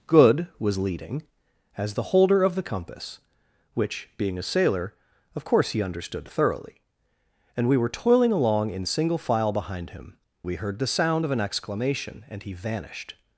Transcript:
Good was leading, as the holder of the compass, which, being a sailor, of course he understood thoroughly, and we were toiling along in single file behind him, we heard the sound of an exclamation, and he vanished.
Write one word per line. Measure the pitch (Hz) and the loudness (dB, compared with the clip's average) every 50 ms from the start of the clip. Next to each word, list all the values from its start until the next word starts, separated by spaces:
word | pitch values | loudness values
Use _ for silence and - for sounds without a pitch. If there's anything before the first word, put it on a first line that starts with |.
| _ | _
Good | - 160 160 135 110 113 147 175 - _ - | 6 8 10 10 10 8 4 -2 -8 _ -4
was | 110 104 98 | -2 -2 0
leading, | 95 95 98 87 82 - - 113 151 - _ _ _ _ _ _ _ _ _ _ | 0 -2 -2 -2 -4 -6 -6 -8 -8 -8 _ _ _ _ _ _ _ _ _ _
as | - 104 107 - | -6 -6 -4 -2
the | - 113 | -4 -4
holder | - - 190 190 190 196 196 185 | 2 4 4 6 6 4 4 2
of | 190 170 | 2 0
the | 185 180 | -2 -4
compass, | - - 95 87 - - - - - - - _ _ _ _ _ _ _ _ _ _ _ | -4 -4 -6 -6 -8 -14 -14 -14 -16 -16 -18 _ _ _ _ _ _ _ _ _ _ _
which, | 120 104 - - - - _ _ | -2 -2 -2 -4 -10 -12 _ _
being | - 104 98 92 | -2 -2 -2 -2
a | 90 90 | -4 -6
sailor, | - - 180 190 143 98 90 87 - _ _ _ _ _ _ _ _ _ | -2 0 2 2 2 2 0 -2 -6 _ _ _ _ _ _ _ _ _
of | 147 - | -10 -2
course | - 254 202 135 - | 2 2 2 2 2
he | - 110 | 0 -2
understood | 98 90 85 85 82 - - 82 73 | -2 -2 -4 -6 -8 -8 -8 -10 -10
thoroughly, | - - - 151 117 78 - - - _ _ _ _ _ _ _ _ _ _ _ _ _ _ _ _ _ | -6 -2 0 0 0 0 -2 -10 -16 _ _ _ _ _ _ _ _ _ _ _ _ _ _ _ _ _
and | - 120 | -2 2
we | 120 139 | 2 2
were | 127 117 120 | 2 2 0
toiling | - - - 233 240 254 247 240 | -4 -2 4 4 6 6 6 4
along | 214 170 127 110 107 107 107 110 | 2 2 2 2 2 2 0 -2
in | 87 95 92 | -4 -4 -4
single | - - - 160 165 170 | -4 -2 -2 0 0 -2
file | 160 - - 120 110 110 107 | -2 0 0 0 2 2 0
behind | 101 104 90 - 98 90 87 82 | 0 -2 -4 -4 -8 -8 -8 -10
him, | - 78 - - - _ _ _ _ _ | -12 -14 -14 -16 -20 _ _ _ _ _
we | - 87 87 | -6 -6 -6
heard | 80 110 101 98 104 | -4 -4 -6 -4 -4
the | 131 | -4
sound | 127 - - 165 165 160 160 165 | -2 0 0 0 2 0 0 0
of | 143 | 0
an | 135 117 | 0 -2
exclamation, | 104 101 - - - - 101 104 123 135 139 - - - 85 95 104 - | -2 -2 -4 -8 -8 -6 -6 -2 -2 -2 -2 -4 -6 -10 -14 -16 -14 -12
and | 107 98 - | -12 -10 -8
he | 104 92 | -10 -10
vanished. | 87 92 110 113 104 76 - - - - - - _ _ _ _ | -8 -6 -6 -6 -6 -8 -10 -14 -14 -14 -16 -18 _ _ _ _